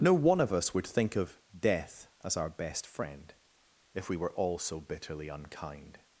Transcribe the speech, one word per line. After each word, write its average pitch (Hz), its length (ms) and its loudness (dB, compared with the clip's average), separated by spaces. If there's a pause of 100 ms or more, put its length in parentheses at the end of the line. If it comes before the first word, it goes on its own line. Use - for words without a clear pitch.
No 180 120 10
one 170 260 6
of 127 100 4
us 87 220 2
would 92 140 0
think 110 280 2
of 92 220 0 (200)
Death 87 500 0 (160)
as 95 120 -2
our 80 140 -2
best 80 380 -6
friend, 73 480 -10 (580)
if 95 160 -6
we - 80 0
were 85 160 -2
all 87 240 0
so 80 240 -6
bitterly 76 480 -8
unkind. 73 720 -12 (200)